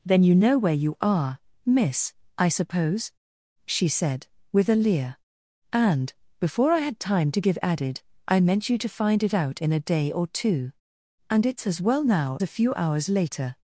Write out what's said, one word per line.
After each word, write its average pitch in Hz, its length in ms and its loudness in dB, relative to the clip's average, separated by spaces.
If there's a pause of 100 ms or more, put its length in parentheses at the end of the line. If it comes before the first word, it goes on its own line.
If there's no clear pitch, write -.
','Then 185 180 4
you 180 120 6
know 226 220 4
where 170 220 0
you 151 220 -2
are, 156 380 -2 (260)
Miss, 247 480 0 (240)
I 180 120 2
suppose?' 175 600 -2 (540)
she - 220 -2
said, 139 380 -4 (260)
with 196 160 2
a 226 80 2
leer; 175 420 0 (540)
and, 175 420 0 (260)
before 240 320 0
I 339 80 2
had 285 200 -4
time 180 340 0
to 202 80 0
give 175 200 0
added, 139 420 -4 (240)
'I 185 140 2
meant 185 280 2
you 240 80 0
to 220 120 -6
find 214 340 0
it 208 100 0
out 147 280 -2
in 156 100 0
a 156 140 -2
day 151 260 0
or 175 160 -2
two; 139 460 -4 (580)
and 220 140 2
it's 254 200 -4
as 175 160 -4
well 262 220 0
now 151 400 0
a 185 120 -6
few 233 200 0
hours 151 340 -2
later. 160 480 -2 (200)